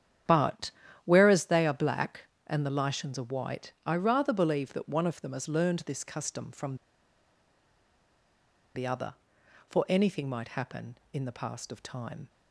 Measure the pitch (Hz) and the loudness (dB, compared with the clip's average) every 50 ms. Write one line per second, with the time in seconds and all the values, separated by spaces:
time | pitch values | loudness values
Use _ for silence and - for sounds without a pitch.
0 | _ _ _ _ _ - 170 151 131 - - _ - - _ - - - - - | _ _ _ _ _ 4 6 6 6 2 -2 _ -10 -10 _ -14 -20 -20 -20 -12
1 | _ - 175 185 202 208 202 165 - - 170 165 160 156 139 - 151 143 123 - | _ 6 8 10 10 10 8 6 4 2 2 4 4 2 0 0 -2 -2 0 -2
2 | 139 - - - - _ _ _ _ - 151 147 147 139 139 143 139 139 139 - | -4 -4 -6 -18 -20 _ _ _ _ -4 -2 -2 -2 0 -2 -2 -2 -2 -4 -4
3 | - 143 127 139 123 117 135 131 123 135 131 - - - _ _ _ 156 160 175 | -8 -8 -8 -8 -8 -6 -6 -6 -4 -6 -8 -8 -10 -20 _ _ _ -4 -2 0
4 | 185 220 240 277 285 294 240 190 175 156 151 143 135 - - - - - 143 160 | 2 2 2 2 2 0 2 2 2 2 2 0 -2 -4 -6 -10 -8 -2 -2 0
5 | 170 175 151 - - 139 131 135 - - 151 160 175 180 175 165 - - 139 - | 0 0 -2 -4 -10 -8 -8 -8 -6 -2 0 0 0 0 0 -2 -4 -6 -8 -8
6 | - - - 156 147 - - 135 120 - 120 - - 139 135 127 _ _ _ _ | -8 -8 -8 -8 -8 -6 -8 -8 -10 -10 -10 -8 -8 -8 -8 -10 _ _ _ _
7 | _ _ _ _ _ _ _ _ _ _ _ _ _ _ _ _ _ _ _ _ | _ _ _ _ _ _ _ _ _ _ _ _ _ _ _ _ _ _ _ _
8 | _ _ _ _ _ _ _ _ _ _ _ _ _ _ _ 127 127 127 131 127 | _ _ _ _ _ _ _ _ _ _ _ _ _ _ _ -6 -2 -2 -2 -4
9 | 117 107 - _ _ _ _ _ _ _ - - _ _ - 180 - - 185 190 | -4 -10 -10 _ _ _ _ _ _ _ -20 -20 _ _ 0 0 2 4 4 4
10 | 208 196 - - 143 135 131 117 113 - - 135 123 - - 120 113 117 120 _ | 4 4 2 -2 -6 -4 -6 -6 -8 -6 -4 -6 -6 -6 -8 -12 -12 -12 -16 _
11 | _ _ - 143 135 123 117 - 135 117 120 117 - - 117 - - - - 127 | _ _ -8 -6 -6 -6 -6 -6 -8 -8 -8 -10 -12 -12 -14 -14 -14 -12 -10 -10
12 | 117 110 - 127 143 - _ _ _ _ | -10 -10 -10 -12 -14 -18 _ _ _ _